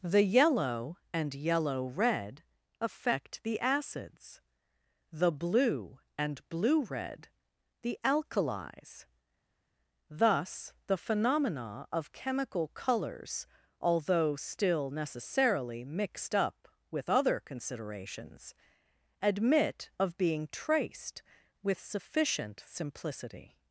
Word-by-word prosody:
The 200 +4 +6
yellow 185 - +4 0.2
and 155 -4 -1
yellow 145 -3 +1
red 130 - 0 0.4
affect 135 - -2
the 225 -1 -1
acids, 275 +4 -2 0.7
the 170 +2 +3
blue 170 - +1 0.2
and 150 -2 -2
blue 230 - +3
red - - -7 0.6
the 240 - -3
alkalis; 200 - -1 1.0
thus 180 0 +2
the 195 -1 +3
phenomena 215 - 0
of 160 -2 -3
chemical 260 - -2
colours, 250 -3 -2 0.3
although 165 -2 +3
still 150 -2 0
necessarily 140 - 0
mixed 180 +10 -3
up - - 0 0.2
with - - -5
other 260 +1 +4
considerations, 110 -7 -9 0.7
admit 225 +9 +3
of 190 -1 0
being 160 -4 +1
traced 310 0 -1 0.4
with 195 -1 0
sufficient 205 - -1
simplicity. 150 -5 -8
170 Hz, 90 wpm, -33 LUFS, 145-230 Hz, 1.0 s, The